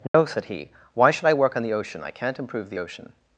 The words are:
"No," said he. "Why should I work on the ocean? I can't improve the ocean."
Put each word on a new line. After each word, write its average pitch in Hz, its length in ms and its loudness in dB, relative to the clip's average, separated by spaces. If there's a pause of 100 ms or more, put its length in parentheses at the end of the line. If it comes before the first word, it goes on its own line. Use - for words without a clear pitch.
"No," 160 220 4
said 110 200 -6
he. 80 260 -10 (240)
"Why 123 160 8
should 160 160 0
I 156 80 6
work 135 200 2
on 123 60 0
the 113 120 -2
ocean? 104 300 -6
I 71 60 -8
can't 127 300 -6
improve 110 320 -8
the 95 80 -6
ocean." - 340 -10 (260)